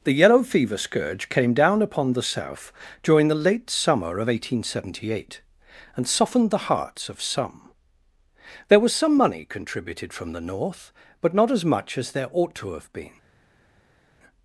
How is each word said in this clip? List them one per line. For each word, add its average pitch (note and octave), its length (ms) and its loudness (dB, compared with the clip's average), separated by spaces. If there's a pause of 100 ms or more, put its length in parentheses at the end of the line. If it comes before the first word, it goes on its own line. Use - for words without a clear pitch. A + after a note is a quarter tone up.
The C#3 100 2
yellow G#3 280 6
fever A#2+ 380 0
scourge E2+ 500 -6
came A#2+ 240 2
down F3+ 300 4
upon C#3+ 300 -2
the A#2+ 100 -2
South - 480 -8 (320)
during D3+ 240 6
the D#3 80 2
late F#3 340 0
summer F#2 480 0
of A2 100 -2
eighteen A#2 360 -2
seventy G2 420 -8
eight, - 360 -8 (540)
and B2 120 -4
softened A3+ 420 2
the - 220 -2
hearts - 360 -4
of - 140 -14
some. - 480 -6 (960)
There G#3 120 8
was A#3 160 2
some D4+ 240 2
money G2 260 2
contributed F2+ 720 -10
from E2+ 180 -10
the E2+ 80 -8
North, G2 540 -8 (260)
but E3+ 140 0
not A3+ 180 4
as F3+ 140 0
much B2 320 0
as B2+ 160 -6
there C3 180 -6
ought F3 240 -2
to F#2+ 180 -10
have - 200 -14
been. D2+ 180 -14 (1300)